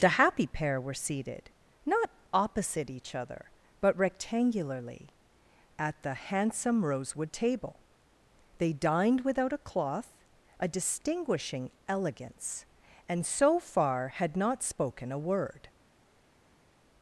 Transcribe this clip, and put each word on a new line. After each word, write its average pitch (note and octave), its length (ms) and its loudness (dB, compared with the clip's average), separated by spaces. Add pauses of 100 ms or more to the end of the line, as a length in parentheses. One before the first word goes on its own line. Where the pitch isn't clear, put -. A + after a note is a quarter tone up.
The F3 160 4
happy C4 300 4
pair C#3 340 -2
were C3+ 140 -6
seated, - 560 -6 (340)
not G#4+ 240 2 (240)
opposite F#3 560 0
each C3 240 -12
other, - 380 -8 (300)
but G3 140 4
rectangularly, F3+ 1120 0 (680)
at D3+ 240 -4
the C#3 140 -2
handsome A3 680 0
rosewood C#3+ 480 -2
table; - 500 -2 (760)
they E3 160 2
dined F3 480 4
without C4 320 0
a C#4+ 80 -6
cloth, D#3 540 -4 (440)
a F#3 80 0
distinguishing F#3 1000 -2 (180)
elegance, D#3+ 800 -4 (420)
and F3 200 0
so D#4 320 4
far C3 480 0
had E3 280 -2
not A3 280 0
spoken B2+ 480 -4
a C#3 80 -4
word. E3+ 500 -4 (1300)